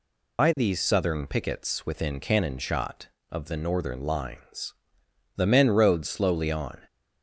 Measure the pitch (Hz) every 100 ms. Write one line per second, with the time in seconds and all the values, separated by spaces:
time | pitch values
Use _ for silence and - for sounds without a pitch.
0 | _ _ _ - 151 151 110 92 - 98
1 | 85 76 71 120 - 64 - - - 78
2 | 76 69 - 107 82 65 - 73 57 -
3 | - _ _ 82 73 80 82 90 71 64
4 | 73 78 65 58 - - - _ _ _
5 | _ _ _ - 95 127 135 104 107 85
6 | - - 95 85 80 78 69 - - _
7 | _ _